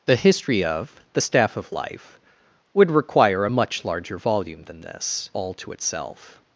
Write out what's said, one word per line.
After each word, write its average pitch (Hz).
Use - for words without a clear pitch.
The 135
history 131
of 80
The 139
Staff 117
of -
Life -
would 196
require 117
a 104
much 120
larger 87
volume 85
than 82
this, -
all 92
to -
itself. -